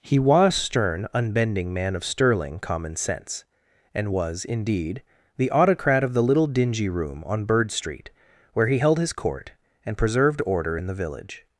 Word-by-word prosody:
He 140 - +1
was 165 +8 +6
stern, 100 -4 0
unbending 110 -6 -1
man 95 +1 -3
of 90 - -7
sterling, 100 - +1
common 80 -4 -6
sense, - - -4 0.5
and 105 -1 -3
was, 90 -1 -3
indeed, 110 -7 -4 0.3
the 130 0 0
autocrat 160 -7 +4
of 130 -2 -1
the 120 - +3
little 140 +6 +4
dingy 120 -6 0
room 80 -5 -6
on 105 +2 -3
Bird 110 +1 +2
street, - - -6 0.4
where 115 - +3
he 135 0 +2
held 155 +4 +4
his 170 0 0
court 65 - -6 0.3
and 110 -2 -7
preserved 135 +7 +2
order 80 -3 -1
in 90 +2 -6
the 95 - -5
village. 90 -6 -9
110 Hz, 170 wpm, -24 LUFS, 90-130 Hz, 0.5 s, was